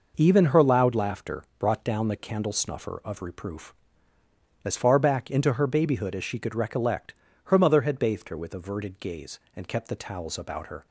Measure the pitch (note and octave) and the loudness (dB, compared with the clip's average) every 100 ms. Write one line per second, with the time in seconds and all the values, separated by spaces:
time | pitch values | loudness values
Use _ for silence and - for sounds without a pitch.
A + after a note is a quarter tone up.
0 | _ - D#3+ G3 E3 D#3+ C#3 B2+ B2+ A#2 | _ 2 6 6 6 6 6 6 4 2
1 | G2+ F#2+ - C#2+ _ _ G#2 G#2+ - G#2+ | -2 -6 -8 -10 _ _ -2 0 -2 -2
2 | A2 G2+ - G#2+ G#2 - - - - F2+ | -2 -4 -6 -6 -4 -4 -6 -8 -10 -10
3 | - G2+ F2+ - G2+ D#2+ - _ _ _ | -10 -10 -10 -10 -10 -10 -16 _ _ _
4 | _ _ _ _ _ _ G2+ - B2 C#3 | _ _ _ _ _ _ -6 0 4 4
5 | C#3+ C3 - C#3+ C#3+ A#2 C#3 D3+ D#3+ B2 | 4 0 -2 0 0 0 0 0 0 -2
6 | G2 F#2+ - A#2 A#2 A2 G#2+ C3 A#2+ G2+ | -2 -6 -6 -6 -4 -4 -4 -2 -2 -2
7 | - - _ _ - F#3+ F3 D3+ C3+ C3+ | -8 -20 _ _ 2 4 6 6 2 0
8 | A#2 G#2 - D#2+ E2 F#2+ F2+ G2+ G2+ F2+ | -2 -2 -6 -8 -8 -8 -6 -6 -6 -8
9 | F#2+ E2 C#2+ - _ - F2 A#2 - - | -8 -8 -12 -18 _ -14 -6 -6 -6 -10
10 | - F#2+ E2 - - D#2 - D2+ _ | -8 -8 -8 -8 -8 -10 -8 -14 _